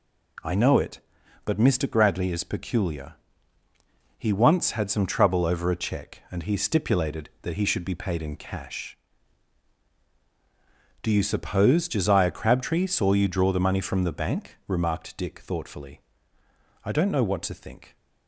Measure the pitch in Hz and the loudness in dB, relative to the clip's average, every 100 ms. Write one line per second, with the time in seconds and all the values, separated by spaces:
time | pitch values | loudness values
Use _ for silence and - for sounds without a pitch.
0 | _ _ _ - 80 92 123 123 80 - | _ _ _ -10 -4 2 4 4 2 -8
1 | _ _ _ - - 98 127 - - 113 | _ _ _ -8 -4 4 4 4 0 4
2 | 107 90 92 85 - 92 - 117 92 71 | 4 4 -2 -2 -4 -6 -2 0 0 -4
3 | 71 - _ _ _ _ _ _ _ _ | -12 -18 _ _ _ _ _ _ _ _
4 | _ _ 113 98 123 175 - - 104 110 | _ _ -2 4 4 4 0 -4 -2 0
5 | 95 - 101 90 85 87 87 87 - 73 | -2 4 4 4 0 0 0 -2 -4 -8
6 | 71 - _ 90 80 98 - 160 - 92 | -10 -20 _ -8 -4 -4 0 -2 2 0
7 | 80 78 76 _ - 85 101 - 90 87 | 0 -4 -10 _ -8 -2 -2 -2 -4 -6
8 | - 85 78 76 - 85 65 - - - | -4 -4 -4 -8 -8 -10 -10 -12 -12 -18
9 | _ _ _ _ _ _ _ _ _ _ | _ _ _ _ _ _ _ _ _ _
10 | _ _ _ _ _ _ _ _ _ _ | _ _ _ _ _ _ _ _ _ _
11 | 113 104 92 87 - 98 107 165 - 107 | 0 2 2 -2 -2 4 4 4 0 -2
12 | 92 98 90 - 110 127 - 165 185 - | 2 4 2 0 0 0 0 -2 -2 0
13 | 98 101 98 92 95 92 92 95 - 95 | 2 4 2 2 2 2 2 0 0 0
14 | 90 76 82 165 - - - 87 85 80 | 0 -2 -2 -4 -6 -20 -4 -2 0 -4
15 | - - 87 - - 87 71 76 69 73 | -8 -8 -8 -8 -6 -6 -6 -12 -14 -16
16 | _ _ _ _ _ _ _ _ 107 110 | _ _ _ _ _ _ _ _ -4 -2
17 | 190 147 104 92 - 92 - 65 - _ | 0 0 0 -2 -6 -12 -14 -18 -20 _
18 | _ _ | _ _